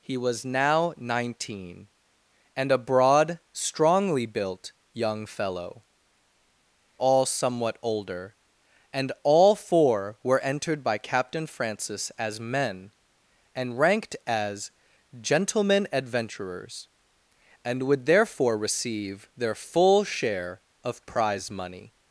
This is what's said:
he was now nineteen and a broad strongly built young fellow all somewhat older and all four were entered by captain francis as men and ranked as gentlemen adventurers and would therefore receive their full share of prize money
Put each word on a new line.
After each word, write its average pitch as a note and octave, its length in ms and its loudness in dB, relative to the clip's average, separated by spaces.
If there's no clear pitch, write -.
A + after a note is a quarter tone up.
he C3 160 -6
was A#2+ 260 -2
now D3 540 2
nineteen A#2 880 -6
and C3+ 160 0
a B2+ 80 4
broad C3+ 600 4
strongly D#3+ 720 2
built G2+ 460 -6
young A2 340 -4
fellow F#2 560 -6
all C3 280 4
somewhat A#2+ 560 -4
older F#2+ 540 -6
and C3+ 180 -4
all F3 320 6
four A#2 680 2
were B2+ 200 2
entered D3 420 -4
by A2 160 0
captain D#3 480 -2
francis - 720 -6
as A2 200 -6
men A2+ 520 -4
and B2 240 -6
ranked F#3+ 360 2
as G#2 420 -4
gentlemen G3 720 2
adventurers A2+ 960 -6
and B2+ 220 -4
would C3+ 180 2
therefore C#3+ 540 2
receive G#2 760 -4
their A2+ 200 -2
full F#3+ 480 4
share F#2 580 -4
of A#2+ 220 -8
prize G#2 440 -2
money F#2+ 440 -12